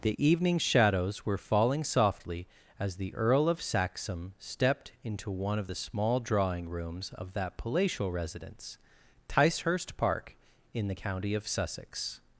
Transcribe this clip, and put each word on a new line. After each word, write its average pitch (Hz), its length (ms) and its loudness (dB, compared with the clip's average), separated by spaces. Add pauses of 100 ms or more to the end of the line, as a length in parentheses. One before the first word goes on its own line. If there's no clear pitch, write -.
The 107 220 0
evening 170 340 6
shadows 101 680 4
were 101 120 0
falling 123 460 2
softly 95 640 0 (320)
as 98 160 -2
the 95 180 -6
Earl 127 340 2
of 165 140 -2
Saxham 92 760 -2
stepped - 540 -2 (100)
into 107 260 -6
one 98 300 -2
of 95 100 -6
the 90 80 -8
small 110 460 -2
drawing 92 480 0
rooms 85 460 -6
of 92 180 -10
that 95 240 -4
palatial 127 520 -2
residence, 87 680 -6 (500)
Ticehurst 170 720 2
Park, - 400 -2 (360)
in 107 140 -2
the 95 80 0
county 95 400 -2
of 104 160 -2
Sussex. - 720 -6 (200)